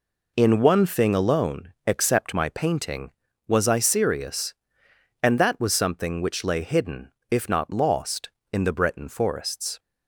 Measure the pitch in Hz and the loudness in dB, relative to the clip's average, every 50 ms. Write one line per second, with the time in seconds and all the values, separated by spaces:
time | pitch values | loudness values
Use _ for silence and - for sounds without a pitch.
0 | _ _ _ _ _ _ _ 117 117 113 113 107 120 151 180 202 196 180 - - | _ _ _ _ _ _ _ 2 4 4 4 6 6 6 6 6 2 2 2 0
1 | 117 107 101 95 95 104 147 160 117 80 71 71 78 87 _ _ _ 110 98 - | 2 2 2 2 2 2 2 0 0 -2 -4 -8 -12 -18 _ _ _ -2 -2 0
2 | - - 127 110 _ - - 87 80 123 _ - - 165 170 151 - - 71 67 | 0 2 2 0 _ -2 -2 -2 -2 -2 _ -4 -4 -2 -2 -2 -4 -8 -8 -10
3 | 69 69 _ _ _ _ _ _ _ - 110 110 101 117 113 117 117 - - 208 | -10 -14 _ _ _ _ _ _ _ 2 2 2 4 2 2 2 2 0 0 0
4 | 214 147 85 69 65 67 - - - - _ _ _ _ _ _ _ _ _ _ | 0 0 -2 -2 -6 -8 -8 -8 -8 -8 _ _ _ _ _ _ _ _ _ _
5 | _ _ _ _ - 120 120 123 180 - - _ 117 104 - - 104 90 85 _ | _ _ _ _ 2 2 4 4 2 0 0 _ -2 0 0 0 0 0 -2 _
6 | 87 85 85 85 87 90 - - - - 85 82 82 - 147 165 127 87 71 64 | -6 -4 -4 -2 -4 -4 -4 -4 -2 -2 -2 -2 -2 0 -2 -2 -2 -2 -10 -12
7 | 64 - _ _ _ _ 120 123 - - 95 82 - - - 110 143 156 92 65 | -12 -18 _ _ _ _ -2 -2 -2 -2 -2 -2 -2 -4 -2 -2 0 0 0 -2
8 | - - - - - - _ _ _ _ - 98 92 90 80 90 90 85 - - | -2 -8 -10 -10 -10 -16 _ _ _ _ -4 -2 0 0 0 0 0 -2 -2 -6
9 | 73 80 - - 117 101 71 76 - - - _ - - - - _ _ _ _ | -14 -14 -4 -2 -2 -2 -2 -4 -8 -10 -8 _ -8 -10 -10 -12 _ _ _ _
10 | _ | _